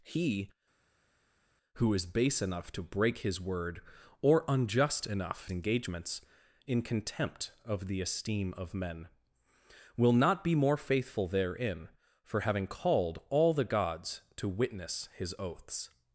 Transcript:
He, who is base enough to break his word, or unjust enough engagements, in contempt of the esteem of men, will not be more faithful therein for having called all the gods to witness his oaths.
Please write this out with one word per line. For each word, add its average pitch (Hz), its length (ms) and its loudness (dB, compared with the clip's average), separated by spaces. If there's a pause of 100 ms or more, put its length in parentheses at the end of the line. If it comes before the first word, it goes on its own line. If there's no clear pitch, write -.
He, 113 500 -2 (1200)
who 110 180 4
is 90 120 0
base - 360 0
enough 90 300 -6
to 98 100 -8
break 101 360 0
his 92 220 -2
word, 87 400 -4 (400)
or 151 280 6
unjust 131 580 2
enough 95 480 -4
engagements, 92 720 -2 (460)
in 120 140 2
contempt - 720 -4 (120)
of 98 240 -4
the 95 140 -2
esteem 98 520 -2
of 92 200 -8
men, 85 340 -6 (920)
will 120 160 6
not 156 300 6
be 170 120 4
more 143 220 4
faithful 123 500 0
therein 92 600 0 (340)
for 104 180 -2
having 101 260 0
called 95 640 0
all 160 240 4
the 147 100 2
gods 90 580 -2 (140)
to 104 120 -4
witness 101 680 -4
his 90 240 -6
oaths. - 520 -10 (240)